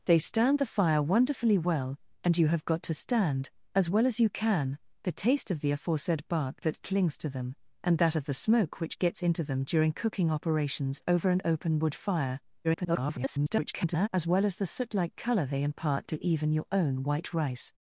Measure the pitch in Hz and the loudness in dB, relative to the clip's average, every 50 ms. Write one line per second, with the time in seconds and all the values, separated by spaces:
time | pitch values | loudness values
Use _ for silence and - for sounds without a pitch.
0 | _ - 170 160 - - - 220 233 262 285 277 277 - - - 180 165 156 151 | _ 4 4 4 4 2 2 2 2 2 2 2 0 -2 0 2 2 4 2 2
1 | 147 151 185 233 254 247 277 - - 226 208 185 156 175 165 143 131 131 139 - | 2 2 2 2 2 2 0 0 2 2 2 2 2 0 0 0 -2 -4 -8 -10
2 | - - - _ - 180 170 175 165 151 170 160 - - 160 170 - - 156 - | -14 -20 -20 _ 0 2 4 4 4 2 2 0 0 -2 -2 -2 -2 -2 -2 -2
3 | - - 247 233 196 156 135 135 135 - _ - - _ _ 196 180 165 180 214 | 0 0 0 0 2 0 0 -2 -4 -8 _ -20 -20 _ _ 2 2 4 2 2
4 | 240 262 226 - 233 208 - - 214 226 208 160 139 131 139 - - - - _ | 2 2 2 2 2 2 2 -2 0 0 2 2 0 -2 -4 -8 -12 -20 -20 _
5 | - 185 160 - - 226 277 285 - - 185 147 - 143 143 147 - 175 160 151 | -6 -6 -6 0 0 2 2 2 0 -2 -2 -2 0 -2 -2 -2 -2 -2 -2 0
6 | - - 165 143 - _ 175 160 139 131 - - - 156 - - - - 190 196 | 0 0 -2 -2 -2 _ -2 -2 -2 -4 -6 -4 -4 -4 -4 -4 -6 -2 0 2
7 | 185 165 - - - 147 135 131 123 123 135 _ - - _ _ - 180 170 156 | 2 0 0 -2 -4 -6 -4 -4 -6 -6 -8 _ -18 -20 _ _ 0 0 2 4
8 | 175 165 - 160 143 - 175 - - 220 226 240 190 - - - 170 - - _ | 4 2 2 -2 -2 0 0 0 4 4 4 4 2 0 -2 -8 -6 -6 -4 _
9 | - 175 - - 180 175 165 - 151 147 135 131 135 - - 160 156 160 156 - | -2 0 0 0 0 0 0 0 -2 -2 -2 -4 -2 0 2 2 2 2 0 -2
10 | - 220 - - 175 160 160 151 - 165 156 156 147 139 - - 139 135 135 - | -4 -4 0 0 0 0 0 0 0 0 0 0 0 -2 -2 -2 -2 -2 -2 -4
11 | _ - 175 175 165 190 180 185 - 170 160 156 - 165 160 151 156 156 - - | _ 0 0 2 2 2 0 2 2 0 -2 0 0 0 0 2 0 -2 -2 -4
12 | - 208 185 165 139 131 127 139 _ - - - _ 165 160 - 185 165 165 - | -4 -2 -2 0 -2 -2 -4 -6 _ -16 -20 -6 _ -2 -2 -2 0 -2 0 0
13 | 127 143 156 - - - - 143 147 - - 220 151 - - - - 160 - 156 | 0 -4 -2 -4 -4 -2 -2 -2 -2 0 0 -2 -2 -2 -4 -4 -4 -2 0 0
14 | 190 220 - 185 156 165 175 190 202 202 185 - 196 - - - 247 - - 196 | -2 0 -2 -2 0 0 0 2 0 0 -2 -2 -4 -4 -2 -4 -4 -4 -2 -4
15 | 175 165 _ - - 233 247 196 147 131 139 139 143 147 143 - - 156 139 - | -4 -4 _ -8 -4 -2 0 0 0 -2 -2 -2 -2 -2 -4 -2 -2 -2 -2 -2
16 | - - 160 156 - 180 165 147 156 151 156 156 - _ 196 196 175 143 131 131 | -2 -6 -8 -4 0 -2 0 0 0 0 0 -2 -2 _ -2 0 0 0 -2 -2
17 | 135 143 147 151 175 - - 165 156 135 123 - - - _ _ _ _ _ | -2 -2 -2 -2 -4 -4 -4 -2 -2 -2 -4 -6 -8 -10 _ _ _ _ _